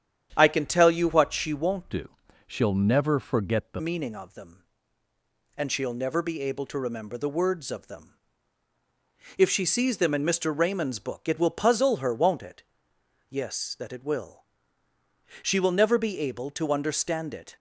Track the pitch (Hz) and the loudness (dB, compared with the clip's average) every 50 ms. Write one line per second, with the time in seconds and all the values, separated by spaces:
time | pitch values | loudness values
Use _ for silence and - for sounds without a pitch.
0 | _ _ _ _ _ _ - - 156 151 - 165 139 - - 175 170 170 170 170 | _ _ _ _ _ _ 4 6 6 6 6 0 -2 0 4 6 6 6 6 4
1 | 170 165 160 160 147 - - - - 156 151 135 151 180 196 185 - - - 85 | 0 4 6 4 4 4 0 -6 -4 -4 -4 -2 -2 -2 -2 -4 -6 -6 -6 -6
2 | 67 - _ _ _ - _ _ _ _ - - 127 104 98 98 98 104 120 139 | -6 -8 _ _ _ -20 _ _ _ _ -2 0 0 2 4 4 4 6 4 4
3 | 139 151 151 131 - - - 117 101 87 117 110 - _ - - 160 165 175 170 | 4 2 0 0 0 0 0 0 0 2 -2 -2 -2 _ -8 -6 -4 -4 -4 -4
4 | 151 120 107 101 95 92 _ 117 98 85 82 95 _ _ _ _ _ _ _ _ | -4 -6 -8 -10 -14 -14 _ -16 -16 -16 -18 -20 _ _ _ _ _ _ _ _
5 | _ _ _ _ _ _ _ _ _ _ _ - 147 135 - - 135 123 120 120 | _ _ _ _ _ _ _ _ _ _ _ -8 -6 -4 -4 -4 -4 -4 -2 -2
6 | 127 131 131 165 165 170 165 151 139 135 131 135 139 - - 143 131 120 117 113 | -4 0 0 -2 -2 -2 -6 -4 -4 -4 -4 -4 -6 -4 -4 -4 -4 -4 -4 -6
7 | 107 104 113 120 147 147 139 165 180 185 185 170 139 - 123 101 - _ 98 82 | -8 -8 -6 -4 -4 -4 -2 0 0 0 -2 -4 -6 -10 -10 -10 -10 _ -16 -16
8 | - - _ _ _ _ _ _ _ _ _ _ _ _ _ _ _ _ _ _ | -16 -20 _ _ _ _ _ _ _ _ _ _ _ _ _ _ _ _ _ _
9 | _ _ _ _ - - - - 190 185 - - 185 - - 240 254 262 214 - | _ _ _ _ -20 -16 2 2 2 2 4 -2 -2 -2 -2 0 0 -2 0 0
10 | 180 156 147 143 143 165 165 - - 160 147 147 170 185 196 190 156 131 123 104 | 0 0 0 0 0 -2 -2 -2 -2 -4 0 0 0 0 0 -2 -4 -4 -4 -6
11 | _ 127 - - _ 160 160 160 170 165 - - - 226 240 202 262 277 233 143 | _ -8 -8 -6 _ -4 0 0 0 0 0 2 2 2 4 4 2 2 2 0
12 | 131 127 117 117 156 185 175 127 - 87 - - _ _ _ _ _ _ _ _ | 0 -2 0 2 2 2 2 0 -8 -16 -18 -20 _ _ _ _ _ _ _ _
13 | _ _ _ _ _ _ 135 135 127 107 - - - - - _ 123 107 127 120 | _ _ _ _ _ _ -6 -6 -6 -6 -8 -10 -8 -10 -10 _ -10 -12 -12 -10
14 | 127 143 151 127 95 78 - - _ _ _ _ _ _ _ _ _ _ _ _ | -4 -4 -4 -4 -4 -8 -16 -20 _ _ _ _ _ _ _ _ _ _ _ _
15 | _ _ _ _ _ _ - - - - 190 196 180 185 180 190 214 202 240 220 | _ _ _ _ _ _ -20 -8 -4 -2 0 2 2 2 4 4 4 4 4 2
16 | 214 214 190 139 156 135 117 - 127 143 - - 165 143 147 143 143 156 139 - | 2 -2 -2 -2 -4 -4 -2 -6 -8 -8 -4 -4 0 0 0 0 0 -2 -2 -2
17 | - - 165 160 160 151 113 85 85 - - _ | -2 -2 -2 -2 -4 -6 -8 -10 -14 -16 -20 _